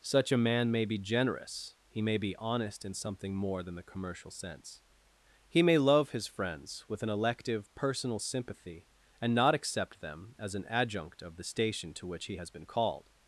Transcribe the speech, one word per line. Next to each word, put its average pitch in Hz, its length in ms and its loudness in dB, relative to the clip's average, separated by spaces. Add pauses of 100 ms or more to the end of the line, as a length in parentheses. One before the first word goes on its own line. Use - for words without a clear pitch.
Such - 300 2
a 131 60 6
man 117 340 4
may 113 140 2
be 107 120 -2
generous; 101 760 -2 (120)
he - 140 -6
may 107 160 2
be 98 200 -2
honest 113 460 -2
in 95 120 -8
something 98 400 -6
more 95 260 -2
than 87 140 -8
the 85 80 -12
commercial 92 480 -8
sense; - 500 -12 (680)
he 165 140 6
may 170 160 8
love 143 320 6
his 113 160 -4
friends 82 640 -6
with 107 160 -4
an 113 60 0
elective, 110 680 0
personal 127 420 -2
sympathy, 101 680 -8 (340)
and 117 140 2
not 127 180 6
accept - 480 -2
them 85 380 -10
as 104 160 -6
an 98 100 -4
adjunct 104 560 -2
of 82 140 -12
the 90 80 -12
station 107 500 -2
to - 140 -10
which 87 180 -6
he 101 120 -8
has 85 140 -10
been 82 160 -14
called. 104 440 -2 (180)